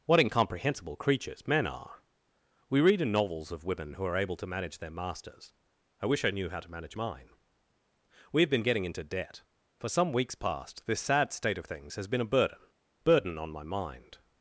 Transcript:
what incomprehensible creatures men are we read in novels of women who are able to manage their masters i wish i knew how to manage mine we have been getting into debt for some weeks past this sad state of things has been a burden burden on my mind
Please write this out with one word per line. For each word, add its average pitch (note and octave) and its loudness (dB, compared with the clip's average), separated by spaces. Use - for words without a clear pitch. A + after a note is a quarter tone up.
what E3+ 8
incomprehensible G#2+ 2
creatures - -2
men C#3 2
are C2 -10
we C3+ 4
read F3+ 6
in B2+ 2
novels F#2 0
of D#2 -6
women D#2+ -2
who F#2+ -4
are F2 0
able F#2 0
to F#2+ -8
manage F2+ -6
their D#2+ -8
masters F2 -8
i G2+ -2
wish C#3+ 0
i G#2 2
knew F#2+ -4
how F2 -6
to E2+ -12
manage E2 -10
mine F#2+ -6
we D3+ 4
have E3 2
been B2 2
getting A2+ 2
into F2 -4
debt E2 -6
for A2+ -4
some F3 2
weeks B2 0
past D2+ -6
this A2 -2
sad C#3 2
state G2+ -2
of F2 -10
things E2 -10
has G2 -6
been B2 0
a A2 -2
burden A#2+ 2
burden F#2 4
on D#2 -6
my D2+ -8
mind D#2+ -6